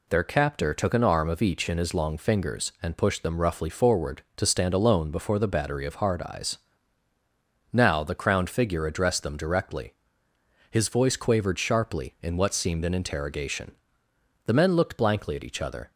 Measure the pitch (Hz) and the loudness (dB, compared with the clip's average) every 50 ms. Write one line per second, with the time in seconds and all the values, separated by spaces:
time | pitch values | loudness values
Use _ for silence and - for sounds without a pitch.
0 | _ _ 85 85 87 - - 147 143 147 - - 85 76 73 - - 95 - 117 | _ _ 0 0 0 2 2 2 2 2 0 0 -2 -2 0 0 0 0 2 4
1 | 120 104 85 80 78 82 82 - 117 98 80 - - - 85 82 87 82 - 87 | 4 4 4 4 2 0 0 0 0 0 0 -2 -4 -2 -2 -2 -2 -2 -2 -2
2 | 78 78 78 78 - - 110 101 82 73 55 - - - _ _ - 85 82 - | -2 -2 -4 -2 0 0 0 2 0 -4 -6 -6 -8 -10 _ _ -8 -8 -2 0
3 | - 101 - - - 85 82 82 85 85 - - 82 80 - - 123 120 113 90 | 0 0 0 0 -4 -4 -2 2 0 0 0 -2 -6 -6 0 2 4 4 4 2
4 | 78 67 69 - _ _ _ - 104 - - - 92 92 90 95 107 120 110 85 | 0 -4 -6 -10 _ _ _ -2 -2 0 0 0 0 2 2 4 4 4 4 4
5 | 78 76 76 - - - 104 104 110 101 - 78 71 71 71 69 69 73 - - | 2 -2 -4 -6 -2 -2 0 0 0 0 0 -2 -2 -4 -6 -6 -6 -8 -4 -2
6 | 107 98 90 82 - - - 50 - - - - _ _ _ _ _ _ _ _ | -2 -2 -2 -4 -6 -10 -10 -8 -8 -8 -8 -8 _ _ _ _ _ _ _ _
7 | _ _ _ _ _ _ _ _ _ _ _ _ _ _ - 117 123 101 80 78 | _ _ _ _ _ _ _ _ _ _ _ _ _ _ 2 4 4 6 4 2
8 | 76 - 87 - - 113 98 95 90 87 - - 127 107 90 80 71 - - - | 0 -2 -6 -2 2 2 4 4 2 0 0 -2 -2 0 0 -2 -2 -4 -2 0
9 | 92 87 - - - 80 73 73 76 78 87 95 - - - 71 62 - _ _ | 0 0 0 -2 -6 -6 -6 -6 -4 0 -2 -2 -2 -2 -8 -8 -8 -10 _ _
10 | _ _ _ _ _ _ _ _ _ _ _ _ _ _ - 113 104 - - 120 | _ _ _ _ _ _ _ _ _ _ _ _ _ _ 0 0 0 2 2 2
11 | 131 131 - - - - 117 110 98 98 87 - - - 117 113 110 - - 78 | 2 2 2 0 2 2 2 4 2 0 -2 -2 0 0 0 0 0 -2 -4 -6
12 | 65 62 _ _ - 85 85 87 95 101 - - - 90 82 82 82 87 90 90 | -6 -8 _ _ -6 -4 0 2 0 2 0 -2 -2 -2 -2 0 0 0 0 -2
13 | 87 - - 73 73 73 71 73 71 67 - - - - - _ _ _ _ _ | -2 -2 -4 -4 -4 -4 -4 -6 -4 -4 -6 -8 -8 -12 -18 _ _ _ _ _
14 | _ _ _ _ _ _ _ _ _ - 110 139 170 190 175 165 165 - - - | _ _ _ _ _ _ _ _ _ 2 4 4 4 4 4 4 2 0 0 0
15 | 117 104 107 104 - - 73 69 - 64 - - 78 67 64 62 55 - _ | 2 2 2 0 -2 -4 -6 -6 -6 -10 -8 -6 -6 -6 -6 -10 -12 -12 _